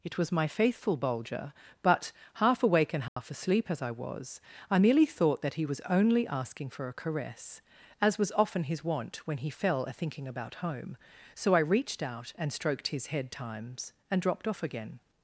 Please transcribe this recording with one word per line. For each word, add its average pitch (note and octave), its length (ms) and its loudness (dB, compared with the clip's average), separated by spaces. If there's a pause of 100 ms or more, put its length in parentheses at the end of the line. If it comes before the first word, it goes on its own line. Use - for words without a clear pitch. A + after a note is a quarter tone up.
It - 140 -6
was E3+ 140 0
my D#3+ 160 2
faithful A3 500 2
Bulger, A#2+ 560 -4 (300)
but, - 280 4 (240)
half A#3+ 280 4
awake E3+ 280 6
and D3 120 -2
half B2+ 260 -8
asleep F#3+ 400 0
as D#3+ 140 -2
I A#2+ 80 -4
was, B2 500 -10 (300)
I F#3+ 80 6
merely C4 260 8
thought D#3 380 2
that C#3 100 -2
he D#3+ 120 -2
was C#3+ 160 -4
only A3+ 460 4
asking C3 440 -6
for C3+ 160 -8
a B2+ 60 -8
caress, C#3+ 680 -6 (380)
as G#3 180 4
was G3+ 140 0
often G3 320 0
his D3 200 -4
wont D3 340 -4 (100)
when D3+ 100 -4
he C#3+ 120 -6
fell C#3+ 340 -2
a B2 80 -6
thinking D3 340 -8
about B2 300 -10
home, C3+ 400 -8 (380)
so F#3 200 2
I E3+ 60 8
reached F3+ 420 0
out A#2+ 360 -8
and D3+ 140 -2
stroked - 360 -4
his C#3 200 -6
head C3 220 -6
times A#2 640 -12 (180)
and F#3 120 0
dropped - 260 -2
off - 160 -6
again. A#2+ 360 -10 (240)